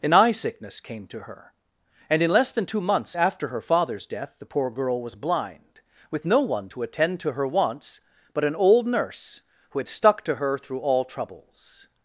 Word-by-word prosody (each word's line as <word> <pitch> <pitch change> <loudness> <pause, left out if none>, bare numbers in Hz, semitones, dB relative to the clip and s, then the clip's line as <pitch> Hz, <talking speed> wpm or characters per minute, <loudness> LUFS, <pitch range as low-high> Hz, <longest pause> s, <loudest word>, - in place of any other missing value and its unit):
An 150 - +2
eye 225 +6 +9
sickness 225 0 -3
came 110 -5 -12
to - - -11
her, - - -17 0.6
and 155 +1 +3
in 170 0 +3
less 260 +8 +5
than 225 -4 -2
two 215 +3 -1
months 200 -1 +1
after 170 -4 +1
her 125 - -6
father's 165 - 0
death - - -9
the - - -16
poor 135 -3 -2
girl 125 0 -3
was 120 -1 -7
blind, 105 - -5 0.3
with 155 0 -5
no 235 +11 +5
one 105 - -3
to 125 - -11
attend 160 +8 -1
to 155 -3 -2
her 135 +1 -2
wants - - 0 0.3
but 150 - -1
an 150 +1 0
old 210 +6 +6
nurse 245 0 -1 0.3
who - - -4
had - - -5
stuck 215 -1 +5
to - - -1
her 140 -1 -2
through 130 -1 -8
all 130 -3 +1
troubles. 130 - -11
150 Hz, 205 wpm, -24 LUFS, 130-195 Hz, 0.6 s, eye